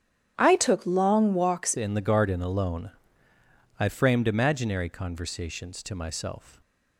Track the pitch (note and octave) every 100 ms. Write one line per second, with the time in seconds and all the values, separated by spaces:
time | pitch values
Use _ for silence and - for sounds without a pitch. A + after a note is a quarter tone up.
0 | _ _ _ - D4 F#4 - G3 F3+ F#3
1 | F#3+ G#3+ G#3+ F#3 F3+ F3 - - G#2 G#2
2 | G2 G#2+ G#2 F2+ F2+ G2 F#2 E2+ G2+ _
3 | _ _ _ _ _ _ _ _ G2+ -
4 | C3 B2 A2+ G#2+ C3 C#3+ A2+ F#2+ F2 -
5 | F#2 E2+ E2+ - E2+ - F2 F2+ - F#2
6 | D#2+ - F#2+ - - - _ _ _